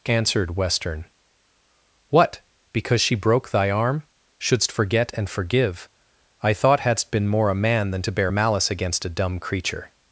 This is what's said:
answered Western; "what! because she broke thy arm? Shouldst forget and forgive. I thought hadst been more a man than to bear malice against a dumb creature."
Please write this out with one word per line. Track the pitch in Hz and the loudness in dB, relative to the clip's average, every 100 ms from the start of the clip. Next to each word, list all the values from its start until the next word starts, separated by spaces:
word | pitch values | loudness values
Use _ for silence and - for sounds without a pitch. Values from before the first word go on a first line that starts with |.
answered | - 117 110 110 87 | 0 0 2 0 -2
Western; | 87 92 - 90 80 82 _ _ _ _ _ _ _ _ _ _ | -2 -2 -2 -4 -6 -10 _ _ _ _ _ _ _ _ _ _
"what! | 151 - - _ _ _ | 2 2 -2 _ _ _
because | 117 - 117 | -6 0 0
she | - | 2
broke | 113 110 123 - | 0 2 2 2
thy | 104 98 | 0 2
arm? | 101 120 147 - _ _ _ | 2 0 -2 -8 _ _ _
Shouldst | - 120 - | 0 0 0
forget | - 101 113 120 | 0 0 2 0
and | - 98 | -4 -4
forgive. | - 87 123 113 87 - _ _ _ _ _ | -4 0 0 0 -2 -16 _ _ _ _ _
I | 107 | -2
thought | 107 135 139 | 2 4 4
hadst | 123 113 - | 2 0 -2
been | 110 101 | 0 2
more | 107 107 | 2 2
a | |
man | 98 110 117 101 | 2 2 0 0
than | 95 | -2
to | - | -4
bear | 95 95 | -2 0
malice | 101 113 101 - | 2 2 0 -2
against | 92 92 85 90 | -2 -4 -4 -6
a | |
dumb | 82 95 90 | -2 -2 -4
creature." | - 98 - 82 - _ _ | -4 -4 -4 -8 -12 _ _